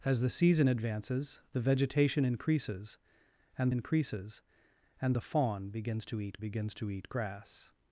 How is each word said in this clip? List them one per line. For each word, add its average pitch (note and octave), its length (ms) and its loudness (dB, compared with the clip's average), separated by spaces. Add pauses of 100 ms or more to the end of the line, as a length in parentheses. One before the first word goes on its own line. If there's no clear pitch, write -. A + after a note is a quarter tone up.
As C3 180 2
the B2+ 80 2
season E3 380 6
advances A#2 720 -2 (120)
the C3 60 0
vegetation C3+ 640 2
increases B2 720 -2 (600)
and B2+ 140 2
increases A#2 720 -2 (600)
and C3 140 2
the A#2 60 2
fawn G#2 500 0
begins A2 360 -4
to A2 140 -4
eat G2+ 200 -6
begins G#2+ 380 -4
to G#2+ 140 -4
eat G2 200 -6
grass. G#2 600 -8 (200)